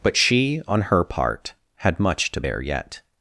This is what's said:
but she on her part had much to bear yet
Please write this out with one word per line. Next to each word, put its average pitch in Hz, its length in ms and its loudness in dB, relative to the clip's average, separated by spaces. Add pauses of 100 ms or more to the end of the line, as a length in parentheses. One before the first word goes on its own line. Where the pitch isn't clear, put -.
but 104 140 2
she 135 500 2
on 104 160 2
her 90 200 4
part - 500 -4 (240)
had 85 220 0
much 95 320 0
to - 100 -6
bear 58 220 -4
yet 69 400 -6 (200)